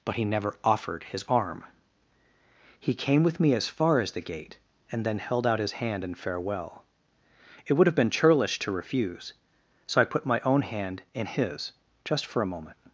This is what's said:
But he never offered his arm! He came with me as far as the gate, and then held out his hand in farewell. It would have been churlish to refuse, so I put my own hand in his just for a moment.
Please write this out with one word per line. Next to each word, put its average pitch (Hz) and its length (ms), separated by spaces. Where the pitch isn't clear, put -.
But 104 100
he 110 100
never 104 380
offered 107 420
his 95 240
arm! 95 340
He 131 140
came 143 300
with 165 160
me 151 140
as 110 140
far 160 320
as 98 120
the 90 100
gate, 80 360
and 113 140
then 107 140
held 123 260
out 113 140
his 101 140
hand 104 300
in 90 120
farewell. 90 680
It 147 80
would 175 140
have 165 80
been 117 140
churlish 147 500
to 104 120
refuse, 92 640
so - 140
I 117 60
put - 200
my 120 160
own 135 200
hand 98 420
in 113 120
his 98 460
just - 200
for - 160
a 101 40
moment. 85 320